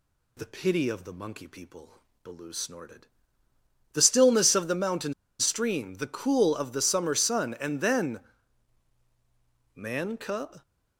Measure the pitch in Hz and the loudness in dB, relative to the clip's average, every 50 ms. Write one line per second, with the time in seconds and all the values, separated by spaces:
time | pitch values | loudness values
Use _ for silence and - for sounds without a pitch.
0 | _ _ _ _ _ _ _ - - - - - - 185 175 175 143 120 110 98 | _ _ _ _ _ _ _ -16 -16 -14 -14 -2 0 0 2 2 0 0 -2 -6
1 | 90 101 90 90 101 110 107 - - - - 95 90 82 - 85 73 - - _ | -10 -14 -12 -10 -10 -10 -12 -12 -16 -18 -16 -18 -18 -18 -18 -20 -20 -20 -20 _
2 | _ _ _ _ _ 92 90 85 85 85 82 - - - 87 85 85 78 - - | _ _ _ _ _ -18 -16 -14 -14 -12 -8 -8 -10 -10 -10 -16 -16 -18 -20 -20
3 | - _ _ _ _ _ _ _ _ _ _ _ _ _ _ _ _ _ - 151 | -20 _ _ _ _ _ _ _ _ _ _ _ _ _ _ _ _ _ 0 2
4 | 143 - - 247 254 254 240 214 190 - - 196 175 165 175 180 196 190 180 165 | 2 4 8 8 8 8 8 6 4 6 4 2 2 0 -2 0 0 0 -2 -2
5 | - 147 139 _ _ _ _ - - - - - 233 233 196 147 107 92 92 95 | -2 -4 -6 _ _ _ _ -2 -2 -2 0 -2 -2 -2 -2 -4 -4 -8 -10 -10
6 | 139 135 - - - 262 277 262 214 160 151 139 143 127 117 135 139 - - 185 | -10 -10 -10 -6 -2 2 4 6 6 4 4 0 -4 -4 -2 -2 0 2 2 0
7 | 180 160 143 - - - 233 233 156 120 113 - 139 147 147 135 151 214 262 254 | 0 0 0 0 0 0 0 -2 -2 -2 -4 -6 -4 -4 -4 -2 0 0 2 2
8 | 185 135 113 98 - _ _ _ _ _ _ _ _ _ _ _ _ _ _ _ | 0 -2 -4 -8 -12 _ _ _ _ _ _ _ _ _ _ _ _ _ _ _
9 | _ _ _ _ _ _ _ _ _ _ _ _ _ _ _ - 98 110 120 139 | _ _ _ _ _ _ _ _ _ _ _ _ _ _ _ -12 -8 -6 -4 -4
10 | 165 202 226 220 - - 202 214 269 - - 170 _ _ _ _ _ _ _ | -4 -6 -8 -8 -6 -6 -6 -6 -6 -10 -14 -20 _ _ _ _ _ _ _